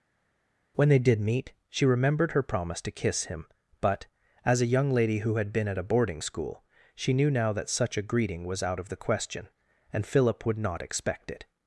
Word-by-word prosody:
When 145 +2 +6
they 135 -2 +8
did 120 -4 +4
meet, 115 +5 -2 0.2
she 140 - +2
remembered 140 +6 +3
her 140 - +3
promise 85 -8 -4
to - - -6
kiss - - -1
him, - - -10 0.3
but, - - 0 0.4
as 125 0 +4
a 120 - +3
young 130 +3 +3
lady 115 -4 +2
who 110 0 -1
had 105 -2 -2
been 110 -2 0
at 95 -1 -3
a 90 - -4
boarding 100 -7 +1
school, - - -7 0.3
she 135 - 0
knew 140 +3 +4
now 115 -5 +1
that 105 - -5
such 125 -4 0
a 105 - -1
greeting 100 -6 -2
was 95 +1 -4
out 90 0 -2
of 90 - -12
the - - -7
question, - - -3 0.4
and 105 -1 -3
Philip 125 -7 +3
would 110 -1 0
not 95 -7 -3
expect - - -4
it. - - -12
115 Hz, 210 wpm, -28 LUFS, 105-130 Hz, 0.4 s, they